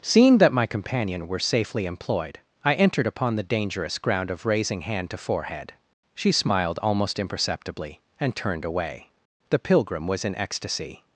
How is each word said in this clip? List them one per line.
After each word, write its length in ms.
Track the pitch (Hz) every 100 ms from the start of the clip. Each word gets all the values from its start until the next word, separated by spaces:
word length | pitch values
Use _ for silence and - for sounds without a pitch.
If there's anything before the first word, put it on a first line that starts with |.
Seeing 380 | - 220 254 247
that 120 | 180
my 140 | 123
companion 600 | 113 110 - 127 101 90 82
were 100 | 92
safely 460 | - 123 104 113
employed, 540 | 92 90 - 98 80 - _ _
I 100 | 143
entered 320 | 139 196 -
upon 300 | 113 - 127
the 80 | 110
dangerous 560 | 92 110 104 95 78 -
ground 320 | - 107 101
of 140 | 90
raising 360 | 113 107 107 95
hand 300 | 85 101 90
to 60 | 90
forehead. 560 | - 92 - 78 - - _ _ _
She 160 | - 202
smiled 480 | - - 98 87 85
almost 380 | 107 101 101 -
imperceptibly, 800 | 95 87 - 82 - - 76 - _ _
and 160 | 139
turned 300 | - 107 82
away. 460 | 82 87 82 62 - _ _ _ _
The 100 | 147
pilgrim 480 | - 185 104 82 85
was 180 | 95
in 100 | 107
ecstasy. 680 | 98 98 - - - 80 - _